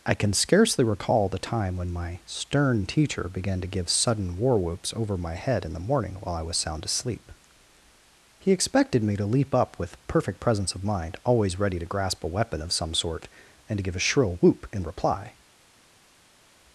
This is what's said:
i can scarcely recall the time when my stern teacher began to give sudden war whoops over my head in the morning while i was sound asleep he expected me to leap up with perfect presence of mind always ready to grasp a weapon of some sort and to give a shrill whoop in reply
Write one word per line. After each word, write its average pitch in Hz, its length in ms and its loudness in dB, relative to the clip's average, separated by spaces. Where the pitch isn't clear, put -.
i - 120 2
can 101 180 0
scarcely 190 500 4
recall 107 460 2
the 92 80 -6
time 95 380 -2
when 90 160 -4
my 87 340 -6
stern 127 640 0
teacher - 440 0
began 92 300 -2
to 90 60 -6
give 92 200 -4
sudden 101 480 0
war 120 220 2
whoops 85 380 -2
over 107 200 -2
my 87 200 -4
head 110 280 -2
in 82 100 -8
the 90 60 -8
morning 104 420 -2
while 90 120 -6
i 82 80 -4
was 85 160 -4
sound 78 280 -4
asleep - 460 -4
he 190 120 2
expected 190 520 2
me 104 140 2
to 101 100 0
leap 131 260 2
up 127 240 2
with - 300 -10
perfect - 320 0
presence 101 340 0
of 90 100 -8
mind 92 400 -4
always 104 360 2
ready 98 180 0
to 82 80 -6
grasp 95 380 -2
a 90 40 -4
weapon 80 360 -2
of 87 80 -6
some 80 240 -2
sort 80 340 -4
and 107 80 0
to 98 60 -2
give 90 120 -2
a 90 100 -2
shrill 98 360 2
whoop - 320 6
in 92 100 -4
reply 113 520 -4